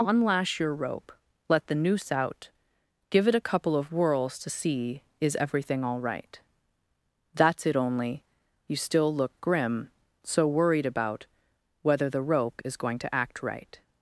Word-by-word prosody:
Unlash 205 -6 +3
your 155 -2 0
rope, 140 -3 -6 0.4
let 160 -1 +3
the 150 - -1
noose 185 +6 +1
out, 130 -2 -2 0.6
give 195 +2 +5
it 235 - +6
a 235 - +3
couple 175 -7 0
of 145 +2 -2
whirls 145 -6 +1
to - - -9
see 130 -4 -3 0.2
is 150 -2 +1
everything 140 -2 -1
all 125 0 -2
right. 120 -2 -6 0.9
That's 160 +2 +4
it 155 -3 +2
only 125 +1 -1 0.4
you 150 - -3
still 155 +2 +2
look 135 -3 -1
grim 125 -10 0 0.3
so 165 -2 +3
worried 155 -1 +3
about 115 -4 -3 0.6
whether 145 -2 +3
the 135 0 -2
rope 135 -5 0
is 130 0 -6
going 120 -1 -3
to 125 - -6
act 125 -2 -1
right. - - -8
145 Hz, 160 wpm, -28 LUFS, 130-165 Hz, 0.9 s, it